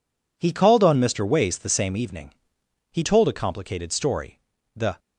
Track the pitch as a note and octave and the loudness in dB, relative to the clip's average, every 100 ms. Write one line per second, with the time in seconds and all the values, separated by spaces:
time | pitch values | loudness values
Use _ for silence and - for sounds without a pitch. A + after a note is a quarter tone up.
0 | _ _ _ _ F3 E3+ F#3+ A#3 F#3 C#3 | _ _ _ _ -4 2 4 6 6 4
1 | B2 - G#2 D#3 G2 - G2 - G2 G2 | 0 -2 0 0 0 -2 -4 -2 -2 -4
2 | A#2 F#2 C#2 _ _ _ _ _ _ - | -6 -10 -16 _ _ _ _ _ _ -6
3 | D#3 G#3+ F#3 - G2+ F2 F#2 F2+ E2+ - | 2 2 2 -2 -6 -6 -10 -8 -6 -4
4 | D3 F2+ C#2 _ _ _ _ - A2 E2+ | -4 -4 -8 _ _ _ _ -6 -6 -6
5 | _ | _